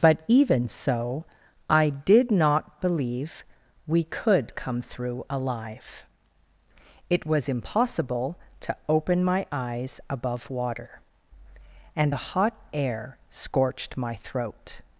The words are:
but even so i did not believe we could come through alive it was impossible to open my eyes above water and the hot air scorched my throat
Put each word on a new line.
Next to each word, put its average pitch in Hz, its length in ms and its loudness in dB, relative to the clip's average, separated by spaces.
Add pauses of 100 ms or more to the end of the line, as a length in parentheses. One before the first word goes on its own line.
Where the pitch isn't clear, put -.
but 160 260 6
even 220 400 6
so 123 580 -4 (440)
i 156 200 4
did 202 420 4
not 151 500 2
believe 143 640 -2 (420)
we 165 160 2
could 160 520 0
come 123 260 -4
through 123 480 -6
alive 120 760 -6 (1040)
it 175 160 0
was 151 220 0
impossible 131 920 -2 (220)
to - 160 -6 (120)
open 175 340 2
my 185 280 0
eyes 123 580 -6
above 123 420 -4
water 123 500 -6 (960)
and 151 180 2
the 139 60 -2
hot 202 380 0 (180)
air 127 440 -4 (140)
scorched - 680 -2
my 120 200 -4
throat - 640 -8 (200)